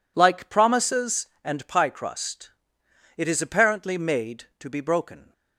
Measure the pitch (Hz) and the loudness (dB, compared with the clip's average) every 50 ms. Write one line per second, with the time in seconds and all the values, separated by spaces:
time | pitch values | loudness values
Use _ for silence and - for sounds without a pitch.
0 | _ _ _ 165 175 185 180 175 - _ - 208 220 233 240 247 226 - 269 247 | _ _ _ 4 4 4 4 0 -14 _ 2 4 4 4 4 0 0 -2 -2 -4
1 | 247 233 - - - _ _ _ _ 147 147 143 - - - 185 160 131 - - | -2 -2 -6 -6 -6 _ _ _ _ -6 -6 -6 -8 -2 0 2 2 2 -2 -8
2 | 123 92 - - - - - _ - - _ _ _ _ _ _ _ _ _ _ | -10 -8 -8 -8 -10 -10 -10 _ -18 -20 _ _ _ _ _ _ _ _ _ _
3 | _ _ _ - 165 156 165 127 160 156 - 185 226 214 214 196 - 190 185 175 | _ _ _ -6 -4 -2 -2 -2 -2 0 2 4 4 4 4 -2 -4 -6 -4 -2
4 | 165 165 151 123 110 113 120 117 - _ _ _ - 135 127 147 135 156 170 175 | 0 0 0 0 0 -4 -10 -14 -18 _ _ _ -12 -8 -8 -6 -2 0 0 0
5 | - - - - - _ _ _ _ _ _ | -2 -6 -16 -20 -20 _ _ _ _ _ _